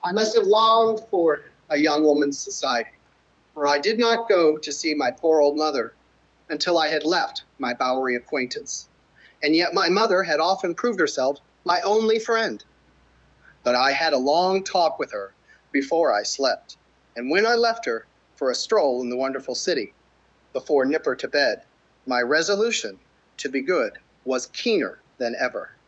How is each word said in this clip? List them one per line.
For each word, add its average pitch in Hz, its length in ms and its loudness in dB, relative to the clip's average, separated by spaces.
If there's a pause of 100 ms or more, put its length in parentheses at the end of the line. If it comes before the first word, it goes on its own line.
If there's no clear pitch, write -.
I 180 80 -2
must 214 240 0
have 208 120 4
longed 220 520 4 (120)
for 165 320 2 (260)
a 151 80 0
young 151 260 2
woman's 143 400 2
society, 127 540 -4 (560)
for 147 140 -2
I 143 100 4
did 214 220 0
not 233 300 2
go 165 280 4
to 156 140 -10
see 151 240 -4
my 135 160 -2
poor 160 300 2
old 143 180 2
mother 143 360 -2 (540)
until 165 300 0
I 156 80 2
had 151 160 -2
left 170 400 -2 (160)
my 123 160 -4
Bowery 127 400 -2
acquaintance. 127 760 -8 (540)
And 151 120 2
yet 170 200 0
my 175 140 2
mother 190 340 2
had 156 160 -2
often 180 340 0
proved 226 260 -4
herself 143 380 -2 (280)
my 175 160 0
only 220 360 2
friend! 226 460 -4 (1000)
But 123 120 2
I 135 160 4
had 156 220 0
a 131 140 0
long 185 360 2
talk 170 340 0
with 143 160 -6
her 98 240 -10 (380)
before 143 400 0
I 104 100 0
slept, - 540 -4 (400)
and 123 120 -8
when 190 160 2
I 240 100 2
left 233 300 0
her 113 220 -4 (280)
for 131 160 0
a 117 40 -4
stroll 143 460 0
in 123 80 -6
the 123 80 -4
wonderful 135 380 -4
city 139 400 -4 (580)
before 135 320 2
nipper 143 320 0
to 135 100 -8
bed 127 380 0 (420)
my 123 140 0
resolution 165 800 -2 (360)
to - 140 -10
be 131 120 -4
good 135 380 -2 (240)
was 127 240 -4
keener 156 540 -4 (160)
than 120 200 -4
ever. 123 400 -6 (120)